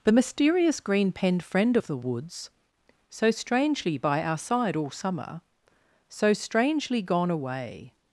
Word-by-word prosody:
The 215 Hz, -, +5 dB
mysterious 290 Hz, +6 st, +4 dB
Green 200 Hz, -1 st, +1 dB
penned 180 Hz, -1 st, 0 dB
Friend 220 Hz, +8 st, +2 dB
of 230 Hz, -, +2 dB
the 150 Hz, -, -5 dB
woods! 125 Hz, +8 st, -7 dB, 0.6 s
So 225 Hz, 0 st, +2 dB
strangely 245 Hz, -, 0 dB
by 150 Hz, +2 st, 0 dB
our 160 Hz, 0 st, -2 dB
side 225 Hz, +1 st, -1 dB
all 150 Hz, -3 st, -3 dB
Summer, 170 Hz, -2 st, -6 dB, 0.7 s
so 210 Hz, 0 st, +3 dB
strangely 250 Hz, +4 st, 0 dB
gone 175 Hz, -2 st, 0 dB
away. 130 Hz, -, -7 dB
190 Hz, 140 wpm, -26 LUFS, 160-240 Hz, 0.7 s, The